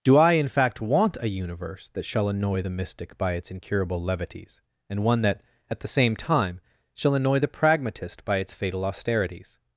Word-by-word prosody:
Do 135 +1 +8
I, 165 +3 +8
in 155 -4 +3
fact, 130 -5 +1
want 165 - +3
a 115 - -1
universe 90 -3 -8
that - - -6
shall 105 -2 0
annoy 100 -2 -1
the 95 0 -4
mystic 95 0 -8
by 95 -2 0
its 85 +1 -7
incurable 95 -1 -3
levities, 90 -1 -6 0.3
and 100 +1 -3
one 115 0 +3
that, 100 -2 +1 0.3
at - - -5
the - - -7
same 120 -5 +4
time, 105 - 0 0.3
shall 140 - +2
annoy 135 0 +3
the 145 - +2
pragmatist 140 - 0
by 100 -3 +1
its 95 -1 -5
fatal 95 -1 -3
austerities? 95 -3 -3
100 Hz, 190 wpm, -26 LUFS, 95-130 Hz, 0.3 s, Do